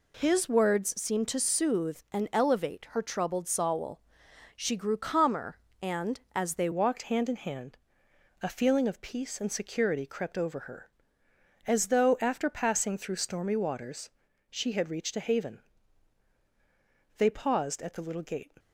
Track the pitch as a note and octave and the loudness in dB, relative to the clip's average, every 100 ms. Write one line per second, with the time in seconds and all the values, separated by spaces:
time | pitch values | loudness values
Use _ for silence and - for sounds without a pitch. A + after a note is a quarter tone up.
0 | _ - D4 F#4 - A3+ G#3+ G#3 G3 - | _ 0 2 4 4 4 6 4 0 -6
1 | - G#3+ A3 C4 - - D#4+ G3 D#3+ D3+ | -2 0 0 0 0 2 2 2 0 -6
2 | _ G#3 G#3+ A3 C#4 A#3+ D#3+ - - A3+ | _ -4 0 2 2 2 0 -6 -6 -6
3 | A3 - F3 F3+ F3 - E3 E3 D#3 - | -4 -2 0 -2 -2 0 0 0 -4 -10
4 | _ _ - - - - - A3 G3+ G#3+ | _ _ -20 -20 -20 -8 -4 -2 0 -2
5 | - D#4+ D4+ F3+ B2 - _ _ F#3+ F3 | 0 4 4 2 -6 -12 _ _ -4 -2
6 | F#3 B3+ _ F#3+ F3+ E3 F3 E3+ G#3+ B3+ | -2 -4 _ -2 -2 0 0 2 2 0
7 | - A#3 A#3+ A#3+ F3 C3+ B2+ - _ _ | -2 0 0 -2 -6 -6 -10 -16 _ _
8 | _ _ _ _ F3+ - B3 C4+ A#3+ - | _ _ _ _ -8 2 4 4 2 -2
9 | - A#3+ C4 - G#3 - G3+ - A3 D3 | -8 -8 -8 -6 -4 -4 -6 0 0 0
10 | C#3 - F3 F#3+ E3+ D3 - - - _ | -4 -6 -6 -2 -4 -4 -10 -16 -18 _
11 | _ _ _ _ _ _ - A3+ - B3 | _ _ _ _ _ _ 0 0 4 6
12 | B3+ C4 A#3 B3+ D4+ - A#3 G#3+ G#3+ G3 | 6 4 2 0 -2 0 0 2 0 -2
13 | - F#3 - F3+ F#3 A3 F3 B2 A#2+ D3 | -4 -4 -4 -4 0 0 0 -2 -8 -12
14 | - _ _ _ _ - B3+ G3+ E3+ D#3+ | -14 _ _ _ _ -4 -2 0 0 -2
15 | - G#3+ G#3 A3+ D3+ A2 _ _ _ _ | -4 -4 2 2 2 -12 _ _ _ _
16 | _ _ _ _ _ _ _ _ _ _ | _ _ _ _ _ _ _ _ _ _
17 | _ - G#3+ G#3+ C#4 A3+ C#3+ - F3 - | _ 2 2 2 0 2 0 -4 -8 -8
18 | E3 E3 D#3 D#3 - - _ | -6 -8 -6 -8 -8 -20 _